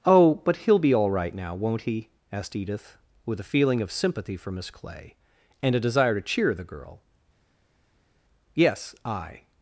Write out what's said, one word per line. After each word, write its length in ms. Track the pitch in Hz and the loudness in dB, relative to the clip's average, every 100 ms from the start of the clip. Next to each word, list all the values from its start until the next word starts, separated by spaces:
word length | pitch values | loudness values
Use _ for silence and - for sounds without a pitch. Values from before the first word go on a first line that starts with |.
'Oh, 320 | - 185 170 151 | 8 8 8 4
but 140 | - 170 | -2 -2
he'll 220 | - 202 | 2 4
be 140 | 151 | 4
all 180 | 120 101 | 4 2
right 220 | 98 87 | 0 -4
now, 200 | 95 90 | -6 -8
won't 300 | 90 110 113 | -4 -4 -2
he?' 260 | - 110 - _ _ | -4 -6 -8 _ _
asked 240 | 101 98 | -10 -8
Edith, 420 | 104 95 104 - - _ _ | -8 -6 -8 -10 -20 _ _
with 160 | - 101 | -8 -8
a 120 | - | -2
feeling 300 | 143 139 123 | 2 2 2
of 100 | 98 | -2
sympathy 440 | - 185 170 101 | -2 -2 -2 -8
for 160 | 92 - | -10 -8
Miss 200 | 92 - | -8 -10
Clay, 440 | - 85 80 117 _ _ _ _ _ | -14 -16 -16 -18 _ _ _ _ _
and 140 | 135 | -2
a 40 | 123 | 0
desire 360 | 117 131 127 | 0 2 2
to 60 | 104 | 0
cheer 340 | - - 196 | -4 -2 0
the 80 | 92 | -2
girl. 400 | 87 76 82 - _ _ _ _ _ _ _ _ _ _ _ _ _ _ _ | -8 -14 -16 -20 _ _ _ _ _ _ _ _ _ _ _ _ _ _ _
'Yes, 380 | - 160 98 - - | 2 2 0 -14 -12
I 440 | 120 101 82 - _ _ | -8 -6 -8 -16 _ _